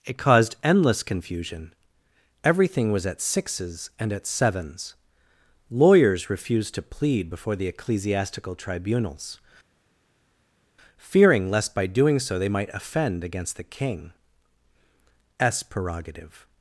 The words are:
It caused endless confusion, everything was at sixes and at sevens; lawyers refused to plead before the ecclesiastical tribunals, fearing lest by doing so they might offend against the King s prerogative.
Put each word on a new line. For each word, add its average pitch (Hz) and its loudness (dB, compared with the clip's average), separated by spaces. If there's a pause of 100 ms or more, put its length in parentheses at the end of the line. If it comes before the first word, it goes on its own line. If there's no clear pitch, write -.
It - -10
caused 113 6
endless 156 4
confusion, 85 -8 (720)
everything 165 2
was 95 0
at 90 -6
sixes - -6
and 110 -2
at 101 -6
sevens; 92 -2 (760)
lawyers 127 6
refused 107 -2
to - -6
plead 117 -2
before 87 -6
the 95 -4
ecclesiastical 98 -4
tribunals, 95 -6 (1600)
fearing 143 4
lest 107 -2
by 98 0
doing 135 2
so 98 -4
they 98 0
might 101 -2
offend 101 -4
against 90 -8
the - -12
King 85 -8 (1300)
s 123 0
prerogative. 82 -10 (140)